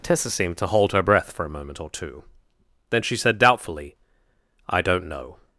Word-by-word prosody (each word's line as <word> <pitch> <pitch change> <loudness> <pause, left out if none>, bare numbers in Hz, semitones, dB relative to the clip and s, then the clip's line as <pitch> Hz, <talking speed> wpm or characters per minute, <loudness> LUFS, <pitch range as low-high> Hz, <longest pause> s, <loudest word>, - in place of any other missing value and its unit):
Tessa 165 -8 -1
seemed 85 -4 -3
to - - -3
hold 105 -2 +2
her 95 -1 +3
breath 100 0 +2
for 85 - -7
a 80 - -10
moment 75 -1 -13
or 80 -2 -12
two. - - -12 0.7
Then 115 -1 +1
she 120 - -3
said 115 -1 +1
doubtfully, 85 - +2 0.7
"I - - +1
don't 90 0 -1
know." - - -13
95 Hz, 195 wpm, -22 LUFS, 80-115 Hz, 0.7 s, her